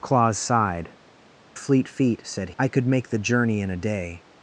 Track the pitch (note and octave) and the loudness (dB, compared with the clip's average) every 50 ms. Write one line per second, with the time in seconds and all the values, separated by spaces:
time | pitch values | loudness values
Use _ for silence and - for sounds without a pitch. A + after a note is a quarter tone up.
0 | - - C#3 B2 A#2 A2+ G#2+ - - - B2 A#2 G#2+ G2 F2 E2+ E2 - - - | 0 2 4 4 4 4 2 -2 -2 0 2 2 2 0 -2 -6 -8 -10 -16 -20
1 | - - - - - - - - - - - - - - C#3 C3 B2 - - - | -20 -20 -20 -20 -20 -20 -20 -20 -20 -20 -20 -12 0 2 2 2 2 -2 -2 0
2 | C3+ B2 A2 - - - - G#2 F#2+ F2 - - C3+ B2+ - C#3 B2 B2+ C3 C3 | 2 2 2 -2 -6 -10 -8 -8 -8 -8 -4 -2 -2 0 2 0 2 2 0 0
3 | A#2+ - - A2 G2+ A#2 A#2+ B2 A#2+ A2+ G#2+ G#2 G2 F#2+ F#2 F2+ F2 G#2+ G#2+ G2 | 0 -2 -4 -4 0 2 2 2 4 2 0 0 -2 -4 -4 -4 -4 -4 -4 -4
4 | F2 E2+ E2+ F2 - - - - | -6 -8 -10 -14 -18 -20 -20 -20